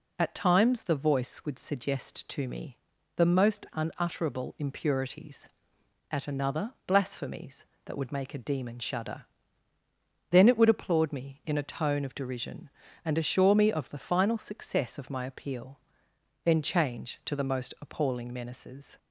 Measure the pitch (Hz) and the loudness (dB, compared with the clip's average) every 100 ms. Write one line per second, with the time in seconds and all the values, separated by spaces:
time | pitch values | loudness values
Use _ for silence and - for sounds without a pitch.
0 | _ - 170 - 185 180 233 247 - 147 | _ -2 -2 2 4 6 4 0 0 2
1 | 151 135 123 - - 131 - 135 - 135 | 4 2 0 -6 -8 -8 -6 -4 -2 -4
2 | - - - - 127 120 120 - _ _ | -4 -10 -8 -4 -4 -4 -8 -14 _ _
3 | _ - 170 180 208 - - - 156 - | _ 2 4 6 4 2 -8 -4 -4 -2
4 | 175 - 160 127 135 - 143 - 151 135 | -4 -2 -4 -4 -8 -4 -6 -2 0 0
5 | 131 - - - - _ _ _ _ _ | -2 -8 -14 -16 -20 _ _ _ _ _
6 | _ 143 - 139 139 139 220 _ - 190 | _ -6 -4 -2 0 -2 -6 _ 2 2
7 | 190 - 131 135 131 - - _ - - | 2 -6 -8 -8 -12 -16 -20 _ -8 -6
8 | 131 139 131 135 117 139 120 120 - 120 | -4 -4 -6 -8 -4 -4 -4 -8 -6 -4
9 | 113 135 - _ _ _ _ _ _ _ | -6 -10 -14 _ _ _ _ _ _ _
10 | _ _ _ 180 208 233 220 226 - 165 | _ _ _ 8 8 8 6 6 2 2
11 | 156 139 139 135 - 147 139 - 151 143 | 2 -2 -8 -10 -2 -2 -2 -2 0 0
12 | 139 - 127 123 131 - 147 _ - - | -2 -6 -6 -6 -6 -10 -14 _ -20 -8
13 | 165 156 156 - 190 208 208 156 - - | -2 0 2 4 6 6 4 2 -6 -12
14 | - 180 202 226 - 226 - 170 123 - | 0 2 2 0 -4 -10 -2 -2 0 -6
15 | 127 135 127 - 143 127 127 139 _ _ | -6 -6 -6 -6 -6 -6 -8 -16 _ _
16 | _ _ _ _ - 160 139 180 143 120 | _ _ _ _ 2 4 2 0 0 -4
17 | 123 - - 139 135 131 - - - - | -10 -10 -8 -4 0 -2 -4 -12 -14 -2
18 | 143 123 120 123 120 123 120 135 - - | -2 -2 -6 -8 -8 -10 -12 -14 -16 -18
19 | _ | _